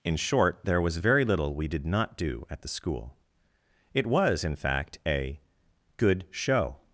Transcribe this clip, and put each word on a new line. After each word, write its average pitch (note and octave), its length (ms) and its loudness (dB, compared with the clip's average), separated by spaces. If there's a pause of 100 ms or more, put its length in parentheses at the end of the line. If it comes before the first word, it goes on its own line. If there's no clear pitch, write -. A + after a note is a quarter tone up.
In E2 120 0
short, F#2 480 2
there F2 180 2
was E2+ 160 0
very A#2+ 280 4
little D#2+ 300 0
we D2+ 140 -2
did D2+ 180 -4
not G#2 320 -2
do C2+ 320 -4
at D2+ 120 -12
the C#2 60 -12
School. B1+ 480 -6 (760)
It B2+ 120 0
was, A#2+ 380 2
in D#2 120 -2
fact, C#2 500 -4
a C#2+ 340 -2 (580)
"good F#2+ 320 2
show." G2+ 500 0 (140)